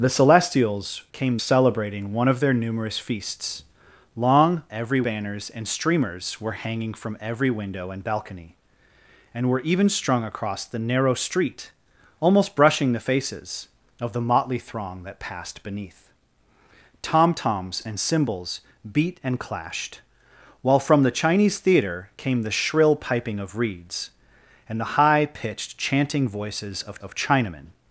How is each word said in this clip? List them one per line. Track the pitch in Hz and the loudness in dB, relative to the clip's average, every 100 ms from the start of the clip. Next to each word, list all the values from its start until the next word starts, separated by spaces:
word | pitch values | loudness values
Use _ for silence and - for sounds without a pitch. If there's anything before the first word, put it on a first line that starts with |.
The | 123 | 2
Celestials | - 135 170 - 139 113 101 98 - - | 4 8 8 6 0 0 -2 -8 -12 -16
came | - 131 117 | -6 -2 -2
celebrating | - 131 131 113 104 101 101 | 2 4 4 2 -4 -6 -6
one | 110 127 | 0 2
of | 123 | 2
their | 139 | 2
numerous | 123 113 113 110 - | 2 0 -4 -6 -8
feasts. | - 110 - - - - - _ - - _ | -6 -6 -6 -10 -12 -12 -18 _ -20 -20 _
Long | 117 123 139 160 175 - | -2 4 6 6 2 -6
every | 107 117 131 | -8 -2 0
banners | 117 107 104 104 - | 0 -2 -6 -8 -10
and | 113 110 | -10 -8
streamers | - 160 170 107 90 - - | -2 0 2 0 -4 -10 -8
were | 110 107 | -8 -6
hanging | 113 113 113 | -6 -6 -6
from | 104 113 107 | -8 -10 -8
every | 107 117 135 | -8 -2 0
window | 110 101 92 90 | 0 -4 -6 -8
and | 95 | -8
balcony | 110 107 - 95 85 _ _ _ _ _ _ _ _ | -4 -4 -4 -16 -16 _ _ _ _ _ _ _ _
and | 120 127 | -4 0
were | 127 | 0
even | 151 180 202 | 0 2 2
strung | - - 127 | 0 0 0
across | 110 - 107 98 | -2 -6 -6 -6
the | - 117 | -6 -6
narrow | 113 127 135 | 0 2 2
street, | 123 - 180 147 - - _ _ _ _ _ | 0 -2 -2 -2 -4 -20 _ _ _ _ _
almost | 165 202 196 | 4 4 4
brushing | - 151 - 135 | 6 6 6 0
the | 117 | 0
faces | - 135 - 87 - - - _ _ _ | 0 -2 -2 -12 -12 -14 -16 _ _ _
of | 120 | -6
the | 117 | -4
motley | 117 123 131 123 | 2 2 2 -6
throng | - 113 98 92 | -6 -8 -8 -10
that | 90 95 | -14 -14
passed | - 90 90 - | -12 -10 -12 -14
beneath. | 104 101 95 _ _ _ _ _ _ _ _ _ _ _ | -10 -8 -10 _ _ _ _ _ _ _ _ _ _ _
Tom | - 160 165 | 2 4 4
toms | 165 123 104 92 - | 4 -2 -2 -6 -10
and | 113 107 | -10 -6
cymbals | - 160 127 95 90 - _ _ 107 | -2 0 0 -2 -8 -14 _ _ -4
beat | 147 170 - | -2 -2 -4
and | 131 123 | -6 -6
clashed, | - 95 80 - - - _ _ _ - - _ | -6 -8 -8 -10 -10 -14 _ _ _ -20 -20 _
while | 123 135 | 4 4
from | - 151 | 6 6
the | 131 | 6
Chinese | - 160 190 208 - | 2 2 4 2 2
theater | 190 175 98 87 92 | 4 4 2 -6 -12
came | - 131 123 | -8 -2 -2
the | 110 | -2
shrill | - - 156 156 | -4 0 4 4
piping | 147 - 120 117 104 | 4 0 -2 -2 -8
of | 98 107 | -8 -4
reeds | 117 87 85 - - _ _ _ _ _ - | -4 -4 -12 -12 -12 _ _ _ _ _ -8
and | 110 | -6
the | - | -2
high | - 151 151 147 | 4 6 6 2
pitched | - 110 101 - - | -4 -8 -8 -12 -8
chanting | - 139 143 147 127 | -2 0 0 0 0
voices | 104 104 - 104 95 | -2 -8 -8 -8 -10
of | - - | -10 -12
of | 98 - | -12 -8
Chinamen. | - 139 107 76 76 _ _ | -6 -4 -6 -8 -18 _ _